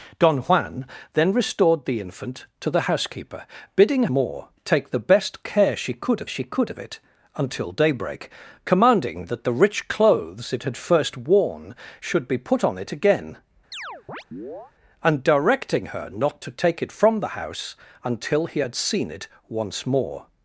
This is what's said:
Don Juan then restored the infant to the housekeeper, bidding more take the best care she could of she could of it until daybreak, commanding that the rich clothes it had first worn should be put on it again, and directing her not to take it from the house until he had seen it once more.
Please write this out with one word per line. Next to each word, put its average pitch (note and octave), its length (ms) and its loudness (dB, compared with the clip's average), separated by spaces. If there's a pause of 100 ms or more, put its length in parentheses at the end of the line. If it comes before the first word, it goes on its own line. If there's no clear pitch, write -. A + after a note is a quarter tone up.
(180)
Don D#3+ 200 6
Juan B2 480 0 (260)
then E3 180 4
restored F3 540 2
the B2 140 -2
infant G2+ 480 -10 (120)
to - 100 -2
the D#3+ 180 2
housekeeper, - 580 -4 (300)
bidding B3 340 6
more A2 400 -2 (140)
take D3 260 0
the B2+ 80 -2
best - 440 2
care F3 320 2
she - 180 -6
could - 280 -2
of - 100 -10
she - 180 -6
could - 260 -2
of - 100 -10
it - 220 -14 (360)
until B2+ 360 -4
daybreak, G#2 580 0 (340)
commanding E3+ 600 2
that A2+ 180 -6
the B2 80 0
rich E3 360 2
clothes A2+ 640 0
it A#2+ 120 -6
had B2 120 -4
first - 400 0
worn A#2+ 580 0 (260)
should D3 280 -4
be B2+ 100 0
put - 260 0
on A2+ 120 0
it F#2 160 -8
again, D3 460 0 (1600)
and D3+ 200 2
directing D3+ 640 2
her - 220 -10
not A2 340 -4
to C#3 100 -12
take E3+ 320 0
it - 80 -8
from A3 280 4
the C#3 200 -6
house - 360 -10 (280)
until D3 440 -2
he - 120 -4
had B2+ 160 -4
seen B2+ 360 -2
it F2 160 -12 (200)
once A2 400 -4
more. G#2 400 -2 (180)